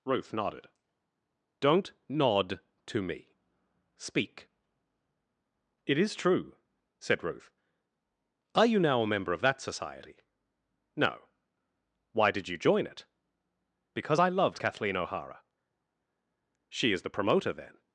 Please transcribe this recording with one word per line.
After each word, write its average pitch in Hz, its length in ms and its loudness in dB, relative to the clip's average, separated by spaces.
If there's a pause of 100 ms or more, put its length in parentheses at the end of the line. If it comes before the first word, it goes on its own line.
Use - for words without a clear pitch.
Ruth 113 280 -2
nodded. 98 340 -4 (920)
"Don't 165 320 4 (180)
nod 101 500 2 (280)
to 107 140 -2
me. 85 340 -8 (600)
Speak." - 520 -6 (1400)
"It 143 120 2
is 208 180 0
true," 180 400 0 (440)
said - 240 -2
Ruth. 73 280 -8 (1040)
"Are 202 100 6
you 226 140 4
now 143 220 4
a 110 60 0
member 98 260 -2
of 85 80 -2
that 135 200 0
society?" - 560 -10 (760)
"No." 92 320 -2 (880)
"Why 107 180 4
did 98 180 -8
you 87 80 -8
join 175 300 2
it?" - 180 -16 (880)
"Because 147 280 0
I 180 100 4
loved 180 320 0
Kathleen 104 380 -2
O'Hara." 85 460 -6 (1300)
"She - 240 -2
is 87 100 -2
the - 80 -8
promoter, 107 440 0
then?" 71 240 -16 (180)